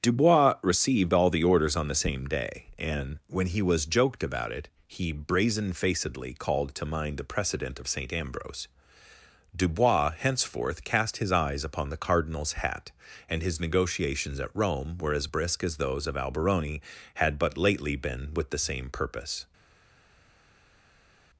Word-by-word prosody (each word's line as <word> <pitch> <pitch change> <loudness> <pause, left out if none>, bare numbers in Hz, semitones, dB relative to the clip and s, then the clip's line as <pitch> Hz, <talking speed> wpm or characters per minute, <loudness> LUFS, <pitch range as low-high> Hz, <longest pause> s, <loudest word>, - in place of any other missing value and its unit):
Dubois 140 +4 +7
received 95 0 +4
all 90 0 +7
the 85 -2 +1
orders 85 -4 +5
on 85 -4 -1
the 70 - -3
same 70 -3 0
day; 70 - -4
and, 75 -1 -4
when 95 0 -1
he 95 +4 -1
was 85 -5 +3
joked 125 - +2
about - - -3
it, - - -8 0.2
he 85 -3 -4
brazen 95 +7 0
facedly 65 -9 -2
called 70 +3 -2
to - - -6
mind 75 -2 -4
the 70 - -9
precedent 65 - -2
of - - -13
Saint - - -2
Ambrose. 75 -7 -6 0.9
Dubois 90 -2 +4
henceforth 130 -1 -1
cast 110 -1 +1
his 105 -5 -2
eyes 70 -6 +2
upon 75 -3 -5
the 80 +2 -8
cardinal's 80 -4 0
hat, - - -4 0.4
and 80 0 -2
his 90 -4 -2
negotiations 85 -5 0
at - - -6
Rome 85 -6 -1
were 75 -4 -1
as 75 0 -1
brisk 85 +2 -1
as 85 -4 -2
those 65 -3 -3
of - - -3
Alberoni 75 +3 -1 0.3
had 75 -2 +2
but - - 0
lately 75 -8 +2
been 65 +3 -6
with 80 -2 -3
the - - -3
same 65 0 -2
purpose. - - -5
80 Hz, 155 wpm, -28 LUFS, 75-95 Hz, 0.9 s, Dubois